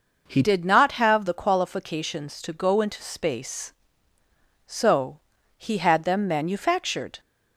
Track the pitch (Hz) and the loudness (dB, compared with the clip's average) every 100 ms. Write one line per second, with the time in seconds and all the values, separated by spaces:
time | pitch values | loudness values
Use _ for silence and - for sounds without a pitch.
0 | _ _ _ 139 165 190 175 208 277 - | _ _ _ 0 2 2 4 4 4 2
1 | 220 214 190 175 - 190 180 190 - 160 | 4 4 0 -2 0 0 0 -6 -6 -8
2 | 160 160 147 - - 160 185 202 208 - | -6 -8 -10 -12 -12 -2 2 2 0 -6
3 | - - 170 120 131 - - _ _ _ | -14 -4 -4 -4 -8 -12 -12 _ _ _
4 | _ _ _ _ _ _ _ - 226 151 | _ _ _ _ _ _ _ 0 4 4
5 | 131 147 _ _ _ _ - 208 175 160 | 0 -10 _ _ _ _ -6 0 4 4
6 | 160 190 202 151 160 196 - 359 - 156 | 2 0 0 0 -2 -2 0 -2 -4 -8
7 | 113 - _ _ _ | -8 -14 _ _ _